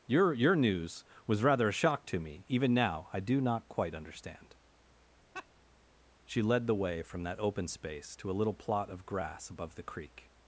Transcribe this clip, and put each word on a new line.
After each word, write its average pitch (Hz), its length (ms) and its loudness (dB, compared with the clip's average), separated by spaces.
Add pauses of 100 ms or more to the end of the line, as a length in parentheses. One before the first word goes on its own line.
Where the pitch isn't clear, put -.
Your 165 260 4
your 135 220 6
news 95 500 2 (220)
was 107 160 2
rather 127 240 6
a 101 100 0
shock - 300 2
to 92 120 -2
me. 80 280 -10
Even 127 260 2
now 95 400 0
I 101 60 -2
do 117 200 0
not 117 300 -2
quite 85 260 -2
understand." 78 600 -14 (1700)
She - 160 -2
led 117 260 2
the 113 80 2
way 87 280 -2
from 87 220 -8
that 92 140 -6
open 101 280 -2
space - 500 -10
to - 160 -8
a 95 60 -2
little 107 180 0
plot 101 340 -4
of 92 180 -14
grass 78 440 -6
above 85 240 -10
the 87 80 -12
creek. - 480 -14 (160)